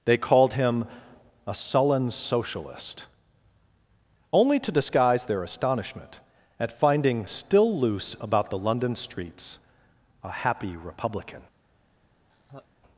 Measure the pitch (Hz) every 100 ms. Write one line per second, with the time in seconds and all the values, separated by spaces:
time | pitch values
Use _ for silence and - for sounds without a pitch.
0 | - 117 - 131 131 135 127 120 110 -
1 | - - _ _ - 101 - 135 143 135
2 | 123 - - 120 - 92 73 - - -
3 | - _ _ _ _ _ _ _ _ _
4 | _ _ _ 170 262 285 - 151 - 147
5 | 123 123 - 101 87 - 131 127 95 98
6 | - - _ _ _ _ 117 - 151 147
7 | 139 117 101 - - 196 226 185 120 101
8 | - - 110 107 - 98 104 120 123 117
9 | - - 87 - - - _ _ _ _
10 | _ _ 95 - 127 117 101 85 85 -
11 | - 101 - - - _ _ _ _ _
12 | _ _ _ _ _ 135 _ _ _